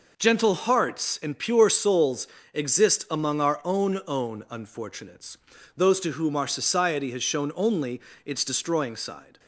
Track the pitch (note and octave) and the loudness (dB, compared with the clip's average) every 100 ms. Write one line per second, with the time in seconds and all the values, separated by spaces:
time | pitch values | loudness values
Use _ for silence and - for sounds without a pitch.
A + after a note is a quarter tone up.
0 | _ _ A3+ A#3 A3 F3+ A3 B3 C#3+ - | _ _ 2 4 4 2 2 2 2 -2
1 | - - D3+ C#3+ - A#3 G#3+ - G#3 F3+ | -8 -6 -6 -6 2 6 6 4 2 4
2 | C#3+ B2 - - - D#3 D3 E3 G#3 - | 2 0 -10 -16 -10 -6 -2 4 4 2
3 | - D#3 D3+ D3 D3 D3 F3 G3 G3 F#3+ | -2 -2 0 2 2 0 -2 0 0 -2
4 | - C#3 A#2 A2 - A#2 G#2 - G#2+ - | -4 -4 -4 -8 -10 -12 -12 -10 -10 -12
5 | F#2+ F2+ - - _ - - - F#3+ F#3+ | -16 -18 -18 -20 _ -20 -20 2 2 4
6 | E3+ C#3 D#3+ C#3+ C3+ - - F3+ F3+ D3 | 0 -2 -2 -2 -4 -4 0 2 2 0
7 | C#3 B2 - D3+ C#3+ E3 G#3+ G3 C3 B2+ | -4 -4 -4 -2 -4 0 0 0 -2 -6
8 | - - - C3+ - B2+ E3 E3 C3 A2 | -12 -16 -10 -6 -4 -4 -2 -2 -2 -6
9 | - D2+ - _ | -12 -12 -20 _